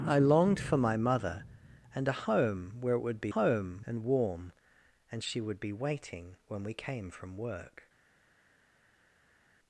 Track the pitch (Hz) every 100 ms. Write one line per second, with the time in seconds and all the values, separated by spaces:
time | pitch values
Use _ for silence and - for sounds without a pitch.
0 | - 143 139 156 185 - - 147 117 110
1 | 120 127 95 85 - - - - - 135
2 | 135 131 - 208 117 95 90 117 123 120
3 | 117 110 107 220 196 113 95 90 110 117
4 | 110 135 110 85 90 - _ _ _ _
5 | _ 113 - 127 107 98 104 101 143 143
6 | - 87 87 92 _ 104 101 110 - 127
7 | 92 - 92 95 120 92 - - _ _
8 | _ _ _ _ _ _ _ _ _ _
9 | _ _ _ _ _ _